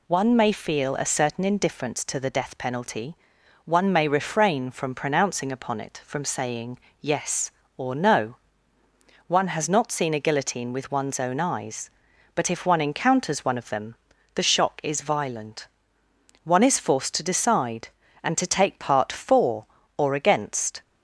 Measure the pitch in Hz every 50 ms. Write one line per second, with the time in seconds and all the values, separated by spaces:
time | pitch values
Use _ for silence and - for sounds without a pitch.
0 | _ _ 170 180 208 233 240 233 214 214 202 - - - 156 143 135 135 135 -
1 | - - - - 151 151 - - 185 196 208 196 - 165 - - 135 117 - -
2 | - - - 139 127 131 - 135 123 - - - - 123 123 123 123 - - 110
3 | 113 147 170 _ _ _ _ _ _ _ _ _ _ - 160 175 190 196 185 165
4 | 151 151 139 143 - - - 220 214 202 156 135 127 131 - - - 131 127 -
5 | - 143 143 165 202 185 - - 139 135 131 - - - 117 107 - - - -
6 | - - - 147 139 - - - 131 123 120 117 117 120 123 - _ _ _ _
7 | - 143 151 135 - - - - - - _ _ _ _ _ - 131 127 127 143
8 | 175 214 214 139 107 113 123 _ _ _ _ _ _ _ _ _ _ _ _ _
9 | _ _ _ _ _ _ 165 185 190 180 156 160 156 170 185 226 233 - - -
10 | 180 160 156 147 - 165 151 139 131 - - 127 120 120 123 135 131 - 139 139
11 | 135 139 131 - 127 127 127 143 170 180 139 107 107 110 - - - - _ _
12 | _ _ _ _ _ _ _ - 165 - 135 - - 180 175 165 147 147 147 -
13 | - 254 269 262 - - 147 - - 135 120 123 - - 107 107 107 113 117 _
14 | _ _ _ _ _ _ _ - 185 - - - 170 - _ - - 151 156 -
15 | - - 151 147 143 131 120 110 107 107 107 - - _ _ _ _ _ _ _
16 | _ _ _ _ _ _ _ _ _ 156 175 180 233 277 262 - - - 143 135
17 | - - - - 156 175 180 - - 247 226 170 131 117 113 117 - - _ _
18 | _ _ _ _ - 147 165 - 180 - - - 196 170 - _ - - 139 135
19 | - - - - - - - 254 190 131 110 107 - _ _ _ _ _ _ -
20 | 147 139 139 143 - 208 185 117 104 - - - - - - - _ _ _ _